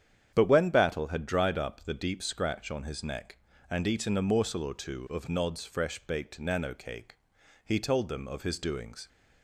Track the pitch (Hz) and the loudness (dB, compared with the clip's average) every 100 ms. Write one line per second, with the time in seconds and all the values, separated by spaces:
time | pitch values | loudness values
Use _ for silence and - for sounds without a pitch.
0 | _ _ _ - 101 143 180 139 87 - | _ _ _ 4 8 8 8 4 4 2
1 | 76 82 73 90 95 80 69 - - 73 | -2 -4 0 2 2 2 -4 -6 -8 -4
2 | 90 95 - - 85 67 - 76 71 71 | -2 -2 -6 -2 -2 -2 -8 -8 -6 -6
3 | 78 64 - - _ _ - 90 90 113 | -6 -8 -10 -20 _ _ -4 0 0 0
4 | - 98 95 113 110 87 71 69 - 65 | 2 2 4 4 4 -2 -4 -6 -8 -8
5 | 64 82 - 87 87 82 - - 80 - | -6 -8 -2 0 0 -2 -8 -2 -2 -4
6 | - 78 69 - 80 90 71 64 - 58 | -4 -4 -4 -8 -2 -2 -2 -8 -12 -12
7 | - - _ _ _ _ _ 110 - 131 | -14 -20 _ _ _ _ _ -2 2 0
8 | 92 69 65 73 90 82 85 69 57 58 | 0 -6 -6 -4 -4 -2 -4 -4 -8 -14
9 | - _ _ _ | -18 _ _ _